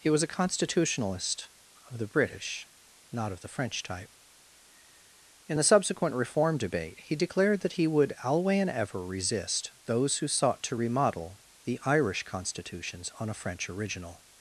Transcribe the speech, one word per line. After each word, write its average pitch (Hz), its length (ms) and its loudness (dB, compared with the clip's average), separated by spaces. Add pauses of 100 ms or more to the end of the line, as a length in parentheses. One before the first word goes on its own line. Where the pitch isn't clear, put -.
He 156 80 4
was 151 140 6
a 160 40 0
constitutionalist - 1200 0 (420)
of 120 80 -10
the 113 80 -2
British, - 600 0 (440)
not 110 200 -4
of 92 100 -10
the - 60 -14
French - 360 -4
type. 95 260 -8 (1400)
In 156 140 0
the 156 40 4
subsequent 180 540 4
Reform 156 400 2
debate 90 440 -4
he - 140 -4
declared 185 460 2
that - 140 -2
he 160 160 2
would 147 340 4
alway 180 360 2
and 190 120 2
ever 101 340 -4
resist 95 680 -4 (140)
those 123 320 2
who 151 100 -2
sought - 340 2
to - 140 -4
remodel 117 680 0 (220)
the 123 200 -2
Irish 135 420 2
constitutions 90 920 -8
on 110 120 -4
a - 20 -6
French - 380 -8
original. 90 520 -8 (180)